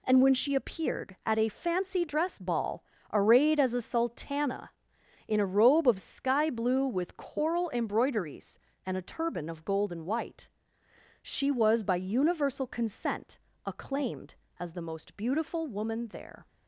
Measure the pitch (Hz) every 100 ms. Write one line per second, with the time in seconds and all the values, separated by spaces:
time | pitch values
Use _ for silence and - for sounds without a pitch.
0 | - 262 269 262 - 277 - - 311 165
1 | - - - 220 220 - 339 339 381 370
2 | 330 294 370 - 180 160 - - _ _
3 | _ 202 202 247 302 302 262 240 - 240
4 | 233 - - 277 285 123 - _ _ _
5 | _ _ - 214 196 196 233 311 277 190
6 | - - 262 269 311 226 233 262 269 190
7 | 175 - - - 311 339 349 240 220 208
8 | 262 233 160 123 - - _ _ - 185
9 | 180 - 330 196 156 160 165 196 202 175
10 | 160 233 160 - - _ _ _ _ _
11 | _ _ - - 277 254 214 226 196 180
12 | 190 233 294 330 285 - 262 - 226 -
13 | - 151 - - _ _ - - - 277
14 | 262 151 - - _ _ 175 165 165 160
15 | - - 226 277 311 330 320 202 220 226
16 | 233 175 - - - _